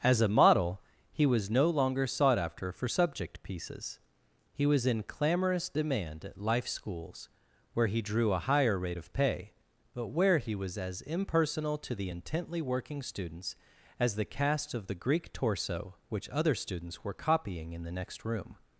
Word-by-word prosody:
As 125 Hz, -1 st, +6 dB
a 115 Hz, -, +6 dB
model 90 Hz, -3 st, +6 dB, 0.3 s
he 150 Hz, -, +4 dB
was 110 Hz, -6 st, +2 dB
no 135 Hz, +8 st, +5 dB
longer 135 Hz, -4 st, +2 dB
sought 135 Hz, -1 st, +4 dB
after 85 Hz, +2 st, -4 dB
for 125 Hz, +7 st, -4 dB
subject 140 Hz, -, 0 dB
pieces. 90 Hz, -4 st, -7 dB, 0.5 s
He 145 Hz, +1 st, 0 dB
was 145 Hz, -3 st, +4 dB
in 115 Hz, -4 st, +2 dB
clamorous 180 Hz, -, +1 dB
demand 125 Hz, -, -2 dB
at 95 Hz, -, -12 dB
Life 115 Hz, +4 st, +1 dB
Schools, 85 Hz, -6 st, -6 dB, 0.4 s
where 115 Hz, -1 st, +3 dB
he 115 Hz, +3 st, 0 dB
drew 110 Hz, 0 st, +2 dB
a 90 Hz, -, +1 dB
higher 130 Hz, -4 st, +3 dB
rate 90 Hz, -1 st, -3 dB
of 85 Hz, -, -10 dB
pay, 120 Hz, -8 st, 0 dB, 0.4 s
but 120 Hz, -2 st, -4 dB
where 185 Hz, +2 st, +5 dB
he 115 Hz, -6 st, -3 dB
was 95 Hz, -2 st, -5 dB
as 95 Hz, -2 st, -5 dB
impersonal 155 Hz, -3 st, 0 dB
to 125 Hz, -, -5 dB
the 100 Hz, -3 st, -4 dB
intently 160 Hz, -, -4 dB
working 130 Hz, +2 st, -3 dB
students 90 Hz, -6 st, -6 dB, 0.4 s
as 120 Hz, -3 st, +3 dB
the 105 Hz, 0 st, -1 dB
cast 145 Hz, -1 st, 0 dB
of 105 Hz, -5 st, -5 dB
the 100 Hz, -, -4 dB
Greek 140 Hz, -, -1 dB
torso 95 Hz, -5 st, -2 dB
which 105 Hz, -1 st, -4 dB
other 155 Hz, 0 st, +2 dB
students 85 Hz, -5 st, -6 dB
were 100 Hz, -3 st, -5 dB
copying 95 Hz, -, 0 dB
in 85 Hz, 0 st, -8 dB
the 85 Hz, -, -7 dB
next 90 Hz, +4 st, -7 dB
room. 115 Hz, -4 st, -4 dB
115 Hz, 175 wpm, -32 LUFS, 95-145 Hz, 0.5 s, As